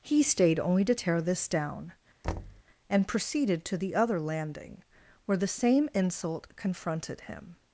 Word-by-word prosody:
He 295 Hz, 0 st, +4 dB
stayed 170 Hz, -, +5 dB
only 185 Hz, +2 st, +3 dB
to 245 Hz, -, +3 dB
tear 170 Hz, -8 st, 0 dB
this 180 Hz, +1 st, 0 dB
down, 160 Hz, +1 st, -4 dB, 1.0 s
and 200 Hz, -1 st, +3 dB
proceeded 225 Hz, -, 0 dB
to 190 Hz, -, -3 dB
the 190 Hz, -1 st, -4 dB
other 220 Hz, -3 st, +2 dB
landing, 155 Hz, +5 st, -7 dB, 0.4 s
where 200 Hz, -1 st, +1 dB
the 195 Hz, +1 st, 0 dB
same 260 Hz, +6 st, +3 dB
insult 180 Hz, -4 st, -2 dB
confronted 170 Hz, -4 st, -5 dB
him. 175 Hz, -5 st, -15 dB
185 Hz, 145 wpm, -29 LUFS, 170-210 Hz, 1.0 s, stayed